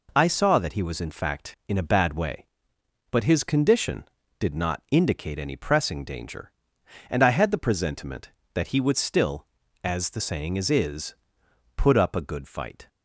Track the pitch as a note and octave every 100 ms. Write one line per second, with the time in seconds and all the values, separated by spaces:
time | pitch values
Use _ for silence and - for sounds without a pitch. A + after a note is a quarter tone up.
0 | - C#3 E3+ - G3+ D3+ E2+ G#2+ E2+ E2
1 | D#2+ - D2+ C#2+ - - - G2 D#2+ G2+
2 | E2+ D2+ D#2 - _ _ _ _ _ _
3 | _ A#2+ G#2+ D#3+ - D3 D3 D3+ - A#1
4 | - _ _ _ F#2+ D2 E2+ D2+ _ D3+
5 | E3+ - D#2+ D2 C#2 C2+ - D3+ - C#2+
6 | C#2+ B1+ A#1 - - _ _ _ _ -
7 | - B2 B2+ A#2+ G#3 G3+ - F#2 E2+ D2
8 | C#2 B1+ - _ _ - E2+ C3+ C3 C#3
9 | - F#3 F#2+ D2 _ _ _ _ F2+ F2+
10 | F2+ A2 - E2+ E2+ F#2+ F#2+ C#3+ D2+ D2
11 | - _ _ _ _ _ _ - C#3 A#2+
12 | F2+ F2+ D2 D2 C#2 - A#1 - - _